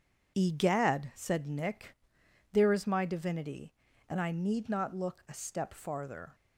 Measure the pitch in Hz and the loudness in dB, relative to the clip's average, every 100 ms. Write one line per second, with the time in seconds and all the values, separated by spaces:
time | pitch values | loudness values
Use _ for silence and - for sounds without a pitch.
0 | _ _ _ 196 185 151 180 202 220 139 | _ _ _ 0 0 4 2 6 4 4
1 | 143 - - 170 147 147 170 214 - _ | -2 -12 -2 -2 0 -4 -4 -6 -18 _
2 | _ _ _ _ _ 208 208 202 202 190 | _ _ _ _ _ 6 6 4 2 0
3 | 185 175 175 170 151 135 156 _ _ _ | 0 -2 -2 -2 -4 -8 -12 _ _ _
4 | _ 185 170 165 185 226 220 202 185 185 | _ -2 -2 0 0 0 0 -2 -2 -2
5 | 180 - - - - 170 151 - - 143 | -4 -4 -16 -12 -8 -6 -6 -8 -8 -6
6 | 143 90 85 - _ | -6 -10 -12 -18 _